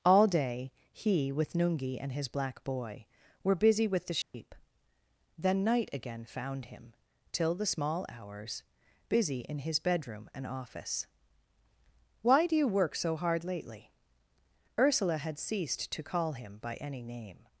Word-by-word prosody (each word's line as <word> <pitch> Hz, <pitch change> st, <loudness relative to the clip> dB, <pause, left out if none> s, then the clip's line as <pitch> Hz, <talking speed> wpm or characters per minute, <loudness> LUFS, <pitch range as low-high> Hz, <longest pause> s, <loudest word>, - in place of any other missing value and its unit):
All 190 Hz, +4 st, +10 dB
day 130 Hz, -, 0 dB, 0.2 s
he, 170 Hz, -11 st, +1 dB
with 150 Hz, +2 st, -1 dB
Nungi 160 Hz, -7 st, +1 dB
and 140 Hz, 0 st, -4 dB
his 140 Hz, +1 st, -2 dB
black 135 Hz, +1 st, -4 dB
boy, 120 Hz, -5 st, -5 dB, 0.4 s
were 195 Hz, -, +5 dB
busy 220 Hz, +3 st, +6 dB
with 185 Hz, -3 st, -1 dB
the 170 Hz, -, -2 dB
sheep; -, -, -4 dB, 0.8 s
then 190 Hz, +3 st, +2 dB
night 230 Hz, +1 st, +2 dB
again 115 Hz, -4 st, -7 dB
found 135 Hz, +2 st, -6 dB
him, 115 Hz, -1 st, -17 dB, 0.4 s
till 165 Hz, -1 st, +2 dB
the 210 Hz, +4 st, -2 dB
small 160 Hz, +2 st, 0 dB
hours, 105 Hz, -1 st, -8 dB, 0.5 s
busy 145 Hz, -, +2 dB
in 150 Hz, -1 st, -5 dB
his 155 Hz, +2 st, +1 dB
bedroom 150 Hz, -11 st, -1 dB
and 135 Hz, -1 st, -7 dB
office. 130 Hz, -2 st, -4 dB, 1.2 s
'Why 270 Hz, +8 st, +7 dB
do 325 Hz, -, +2 dB
you 300 Hz, -3 st, +5 dB
work 195 Hz, -, +2 dB
so 165 Hz, -1 st, +1 dB
hard 165 Hz, 0 st, 0 dB
lately?' 170 Hz, -, -7 dB, 0.9 s
Ursula 235 Hz, -, +5 dB
had 155 Hz, 0 st, -5 dB
ceased 175 Hz, -, -2 dB
to 155 Hz, -, -3 dB
call 165 Hz, +1 st, -1 dB
him 120 Hz, -7 st, -10 dB
by 115 Hz, +2 st, -6 dB
any 140 Hz, -4 st, -7 dB
name. 115 Hz, -5 st, -11 dB
155 Hz, 155 wpm, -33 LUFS, 125-185 Hz, 1.2 s, All